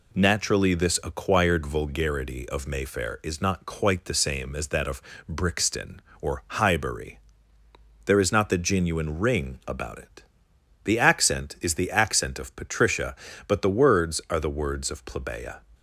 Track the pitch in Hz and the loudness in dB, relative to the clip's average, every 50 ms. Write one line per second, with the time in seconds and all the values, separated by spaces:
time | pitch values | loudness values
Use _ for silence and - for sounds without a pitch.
0 | _ _ - 95 95 98 104 104 - - 110 98 98 95 87 82 90 82 - - | _ _ 2 4 4 6 4 2 2 2 2 4 6 4 4 4 2 0 0 -2
1 | - 87 - - - - 98 90 87 87 87 80 73 71 73 76 76 73 69 78 | -4 -6 -10 -6 0 4 4 6 6 4 4 2 0 -2 -2 -2 -2 -2 -2 -2
2 | 78 76 71 69 65 65 64 64 62 - - 71 67 69 71 67 67 65 - 67 | -2 -2 -2 -4 -6 -6 -8 -10 -8 -6 -8 -8 -6 -6 -6 -6 -8 -8 -8 -8
3 | 58 57 64 - - 80 78 - - 98 90 - - - - - - 101 95 90 | -8 -8 -8 -10 -8 -10 -6 -2 -2 -2 -2 -4 -8 -16 -6 0 0 0 0 0
4 | _ - 87 - - - 71 67 64 65 69 73 73 - - 78 69 - 67 - | _ -4 -2 -2 0 -2 -2 -4 -6 -6 -6 -8 -4 -2 -2 -2 -2 -4 -6 -8
5 | - - - - - - 82 76 90 87 - - - - - 53 50 50 - - | -12 -18 -20 -18 -12 -10 -6 -2 -2 -2 -2 0 -2 -2 -2 -4 -10 -10 -16 -20
6 | _ _ - _ - 73 67 - - _ - - 110 98 87 76 67 64 58 52 | _ _ -16 _ -4 -4 -4 -4 -8 _ -2 2 2 2 2 2 0 -4 -6 -8
7 | - - - - _ - _ _ _ _ _ _ _ _ - - - _ _ _ | -12 -16 -18 -20 _ -20 _ _ _ _ _ _ _ _ -20 -20 -20 _ _ _
8 | - - 98 101 95 87 - 107 104 - 95 90 85 - 98 92 90 85 82 80 | 2 4 6 6 6 6 4 2 4 4 0 0 2 2 2 2 2 2 0 -2
9 | 78 76 76 80 101 127 127 90 69 65 65 - _ - - - 60 57 52 - | -2 -4 -2 0 0 2 2 0 -2 -4 -10 -10 _ -10 -6 -6 -8 -8 -10 -14
10 | - _ _ - - _ _ _ _ _ _ _ _ _ _ _ _ 95 107 113 | -18 _ _ -20 -20 _ _ _ _ _ _ _ _ _ _ _ _ 0 2 6
11 | 131 160 165 - - - 76 67 67 71 - - - 87 80 - 90 - - 104 | 6 4 6 6 2 2 2 0 -4 -10 -10 -4 -2 -2 0 0 -2 0 2 2
12 | 110 - - - - 67 67 - - - _ - - - - - 127 104 - - | 2 2 2 -2 -2 -2 -6 -8 -10 -10 _ -14 -12 -10 0 2 2 2 2 -2
13 | 64 64 - - - - - - - - 104 98 - 98 98 110 143 143 110 87 | -4 -8 -8 -12 -18 -18 -18 -18 0 0 0 2 2 0 4 4 4 6 6 4
14 | 82 82 80 - - - 87 80 78 78 71 73 73 71 69 69 69 - - - | 2 0 -4 -8 -4 -2 -2 -2 -2 -2 -2 -2 -4 -4 -4 -4 -6 -8 -8 -8
15 | _ - - 69 65 - 57 57 58 60 - - _ _ - _ | _ -10 -10 -8 -8 -8 -10 -10 -10 -12 -14 -16 _ _ -20 _